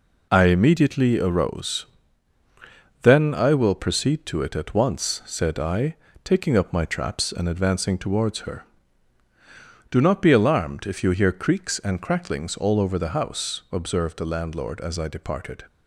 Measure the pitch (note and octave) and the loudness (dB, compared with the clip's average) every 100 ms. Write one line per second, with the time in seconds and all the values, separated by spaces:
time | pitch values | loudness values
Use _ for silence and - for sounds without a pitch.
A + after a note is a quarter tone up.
0 | _ _ _ F#2+ F2+ F2+ B2 E3+ C#3+ - | _ _ _ 4 6 6 4 4 2 2
1 | B2 A#2 F#2 F2 A#1+ - - - - _ | 0 2 0 0 -2 -4 -8 -8 -10 _
2 | _ _ _ _ _ _ - - _ _ | _ _ _ _ _ _ -20 -20 _ _
3 | A#2+ C#3+ D3+ E2 B2 D3+ A2 F#2 - - | 6 6 4 0 2 4 2 2 -2 -2
4 | B2+ D3+ - D#2+ C#2 - - G2+ B2+ E2+ | -2 -2 -4 -4 -4 -6 -2 0 0 -2
5 | - - - - E2 D#2+ D#2 F#2 D3 - | -6 -8 -10 -4 -2 -2 -2 -2 -2 -6
6 | _ - - F#3 F3 A2+ E2+ F2 D#2+ - | _ -20 -2 0 4 2 2 -2 -2 -4
7 | B1+ - - - F2 F2 F#2+ F#2 - F#2 | -6 -4 -6 -4 -4 0 0 0 -2 -4
8 | G2 G2+ A2+ - - - - _ _ _ | -2 -2 -2 -4 -12 -12 -16 _ _ _
9 | _ _ _ _ _ - - - _ B2 | _ _ _ _ _ -20 -20 -20 _ 2
10 | D#3 G3 F3 A#2+ A#2 D3+ D#2 C#2+ G2+ F#2 | 4 4 6 6 6 2 -2 -8 -8 -2
11 | F#2+ F2+ F#2+ - - F#3+ - - G2+ F#2 | 0 2 2 2 -2 -2 -2 -6 -4 -4
12 | - F3 - D2 E2 - G2+ G#2+ F#2+ F#2 | -2 -4 -4 -8 -6 -4 0 0 0 -2
13 | E2 D3 - - - - _ F#2+ E2+ F#2 | -2 -4 -6 -6 -8 -10 _ -8 -4 -2
14 | E2 - E2 E2 E2 D#2+ A#1+ - E2+ E2+ | -4 -6 -6 -4 -6 -6 -8 -8 -8 -6
15 | D#2 D#2+ - C#2 - B1 - _ | -6 -8 -8 -8 -8 -16 -18 _